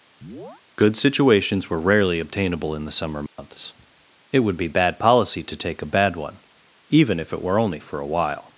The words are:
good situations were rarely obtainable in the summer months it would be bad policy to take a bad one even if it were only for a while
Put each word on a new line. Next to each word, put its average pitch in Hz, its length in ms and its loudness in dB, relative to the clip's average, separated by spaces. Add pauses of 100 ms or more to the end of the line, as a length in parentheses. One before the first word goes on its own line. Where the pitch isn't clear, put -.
(760)
good 107 200 2
situations 113 720 2
were 85 80 -4
rarely 92 400 2
obtainable 82 560 -4
in 76 100 -6
the 76 60 -8
summer 78 320 -4
months - 520 -10 (580)
it 135 80 4
would 104 160 0
be 85 100 -2
bad 87 320 0
policy 110 460 2
to - 120 -10
take 85 260 -4
a 76 100 -8
bad 98 240 2
one 78 240 -10 (500)
even 123 300 4
if 78 120 -8
it 80 100 -6
were 92 180 0
only 95 180 -2
for 73 220 -10
a 71 60 -6
while 76 520 -4